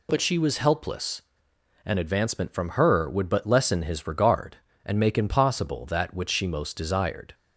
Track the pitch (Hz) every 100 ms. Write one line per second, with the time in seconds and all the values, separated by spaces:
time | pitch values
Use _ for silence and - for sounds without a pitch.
0 | - 151 - 175 156 - 147 156 - -
1 | - - _ _ _ _ _ _ - 98
2 | 80 98 113 - 90 - 87 123 165 92
3 | 76 95 87 101 104 123 - 90 80 80
4 | - 76 107 101 - - _ _ - 104
5 | 110 113 107 135 135 - 71 60 - 85
6 | 90 90 90 - 95 76 73 - 80 92
7 | 90 - - - _